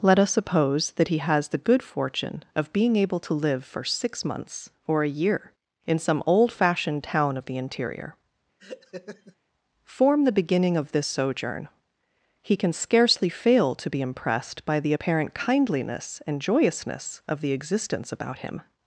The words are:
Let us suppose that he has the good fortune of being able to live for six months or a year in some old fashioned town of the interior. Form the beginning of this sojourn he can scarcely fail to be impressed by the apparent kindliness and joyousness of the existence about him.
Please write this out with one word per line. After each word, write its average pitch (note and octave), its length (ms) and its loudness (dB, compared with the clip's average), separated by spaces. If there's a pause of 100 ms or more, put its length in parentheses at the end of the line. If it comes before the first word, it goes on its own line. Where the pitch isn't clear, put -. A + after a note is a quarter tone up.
Let F#3+ 140 8
us G3 140 4
suppose D3+ 640 0
that E3 160 2
he D#3+ 100 0
has D3 300 0
the D3+ 100 -4
good B3+ 240 2
fortune - 580 -6 (140)
of D3+ 180 -2
being A3+ 220 2
able G3 240 0
to E3+ 160 -2
live C#3+ 280 0
for - 200 -10
six - 420 -6
months - 460 -8 (160)
or D#3 160 2
a D3+ 60 0
year D#3 420 -2 (340)
in D#3+ 140 0
some D#3 260 0
old A3 260 4
fashioned E3 520 -2
town D3 340 0
of C3 120 -8
the C3 100 -6
interior. C3 580 -8 (1700)
Form C#4+ 400 2
the B3+ 80 4
beginning F3+ 440 2
of D3 160 -2
this D3 140 0
sojourn C3+ 640 -4 (760)
he G3+ 140 2
can F3+ 160 0
scarcely A#3 560 2
fail G3+ 460 4
to - 160 -6
be C#3 120 -2
impressed B2+ 640 -4
by D3+ 160 0
the D3 140 0
apparent D3+ 420 0
kindliness G3 960 -2
and D3 140 -4
joyousness F#3 840 0
of D3+ 140 -4
the C#3+ 120 0
existence C#3+ 580 -4
about - 280 -8
him. - 220 -10 (260)